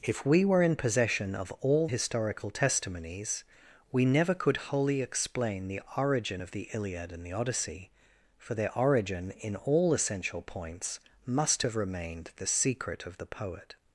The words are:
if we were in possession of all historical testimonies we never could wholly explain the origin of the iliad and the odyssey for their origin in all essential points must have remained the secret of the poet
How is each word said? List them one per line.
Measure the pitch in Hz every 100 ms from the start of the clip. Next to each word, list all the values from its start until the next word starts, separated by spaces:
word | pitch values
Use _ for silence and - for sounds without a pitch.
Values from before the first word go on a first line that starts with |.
if | - 107
we | 139 165
were | 196 185
in | 170 156
possession | 120 113 113 - 98
of | 98 95 -
all | 131 151 160
historical | 117 - 117 110 - 104
testimonies | - 135 - - 87 80 90 104 - - - - - _
we | 131
never | 127 139 170
could | 180 - 131
wholly | - 139 139 139
explain | 123 - - 123 117 98 95
the | 98 - -
origin | 139 131 104 92
of | 90
the | 104 -
iliad | 113 101 87 85
and | 85
the | 85
odyssey | 95 120 117 - 85 92 _ _ _ _ _
for | - 110
their | 104 120
origin | 135 135 95 90 92 -
in | 110 101
all | - 156 175
essential | 127 - 98 - 85
points | - 101 82 85 - - _ _
must | - 127 156 -
have | 123 110
remained | 95 92 82 82 82 -
the | 95
secret | - 135 123 - 85 -
of | 90
the | -
poet | - 101 90 - - _